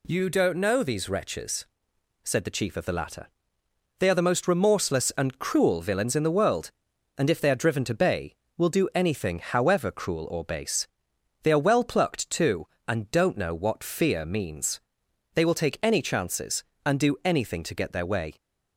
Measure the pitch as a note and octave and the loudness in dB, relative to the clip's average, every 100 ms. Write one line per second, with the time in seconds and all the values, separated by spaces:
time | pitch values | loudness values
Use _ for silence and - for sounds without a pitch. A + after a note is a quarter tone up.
0 | - F3 F#3 F#3+ F3+ E3+ G3+ B3+ D3 G#2 | -4 -2 0 2 2 2 2 2 0 -2
1 | F2+ F#2+ - - A1 - - _ _ _ | -2 -4 -4 -10 -6 -8 -8 _ _ _
2 | _ _ - A#2 F#2 - G2+ F2+ F2+ F2 | _ _ -4 -2 -2 -4 -4 -4 -4 -4
3 | D#2 - - _ _ _ _ _ _ _ | -6 -10 -16 _ _ _ _ _ _ _
4 | F#3+ F3+ F3 F3 - F3 G#3 G#3 - C3 | 2 4 2 2 0 2 4 4 2 0
5 | - - C3+ - - G#3 C3+ E2+ F2 F#2+ | 0 -2 -2 -4 0 4 4 2 0 -2
6 | A#2 D3 D#3 F3+ G3+ F2+ - _ _ _ | 0 0 0 2 2 0 -6 _ _ _
7 | _ - C#3 D#3+ D3 B2+ D#3+ D3+ B2 A2+ | _ -2 0 2 2 4 2 2 -2 0
8 | F3+ F2+ C#2+ _ _ - E3+ F#3 F#3+ F3 | 0 0 -6 _ _ -2 2 2 2 2
9 | F3+ C#3 G2+ E2+ - B2 C3+ F#3+ G2 - | 0 0 -2 -4 -2 2 2 2 0 -6
10 | - E2 D#2+ E2+ D#2 D#2+ C#2+ - - _ | -6 -6 -6 -8 -6 -8 -4 -6 -6 _
11 | _ _ _ _ D#3 D3+ D#3+ A#3+ - A3 | _ _ _ _ 2 4 4 2 2 0
12 | C3+ - - - D#3 F2+ D#2 _ - A2+ | 0 -2 -8 0 0 0 -6 _ -6 -4
13 | G#2 E3 F#3 G2+ E2+ E2 G#2 - - - | 0 0 0 0 -4 -2 -2 -4 -10 -2
14 | E3 E2+ D#2 G#2+ F2 D2+ - - _ _ | 0 0 -2 -4 -6 -6 -6 -8 _ _
15 | _ _ _ - E3 D#3+ D3+ - A3 G#3 | _ _ _ 0 2 2 -2 0 2 2
16 | - A#2 F2+ - - - _ _ D3 C#3 | 0 -4 -2 -6 -4 -6 _ _ -2 2
17 | C#3+ C#3+ F#3 E3 A2 E2+ E2 F#2+ F#2 F#2 | 2 2 0 0 0 -6 -6 -6 -4 -4
18 | F2+ G2 D#2 - _ _ _ | -2 -2 -4 -10 _ _ _